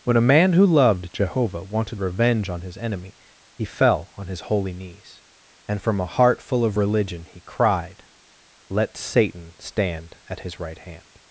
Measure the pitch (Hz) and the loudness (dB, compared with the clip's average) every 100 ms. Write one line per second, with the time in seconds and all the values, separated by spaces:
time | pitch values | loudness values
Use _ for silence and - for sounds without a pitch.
0 | - 117 120 147 185 175 196 156 127 95 | 2 4 6 6 6 6 6 6 4 2
1 | 90 - 98 127 117 95 92 107 110 104 | -4 -2 -2 0 -2 -4 -4 -4 -4 -4
2 | 95 92 120 113 95 87 92 85 113 95 | -4 0 0 2 -2 -6 -8 -8 -6 -6
3 | 95 _ _ _ _ - 107 - 131 82 | -10 _ _ _ _ -8 -8 2 2 2
4 | 85 - 95 92 - 107 98 90 92 87 | -4 -12 -8 -10 -2 -2 -2 -8 -14 -16
5 | - - _ _ _ _ - 104 - 101 | -20 -20 _ _ _ _ -6 -4 -2 -2
6 | 90 - 123 120 - 127 113 101 101 107 | -2 4 4 2 -2 -2 0 0 0 0
7 | 101 85 82 87 - - 117 92 85 95 | -2 -8 -14 -20 -18 0 2 2 -4 -16
8 | - _ _ _ _ _ _ 98 107 - | -20 _ _ _ _ _ _ -2 -2 -6
9 | - 127 107 87 82 - - - 95 82 | -2 0 0 -4 -18 -18 -8 -4 -4 -4
10 | 82 - - 92 92 - 82 82 - 80 | -12 -20 -14 -10 -10 -10 -10 -10 -16 -18
11 | _ _ _ | _ _ _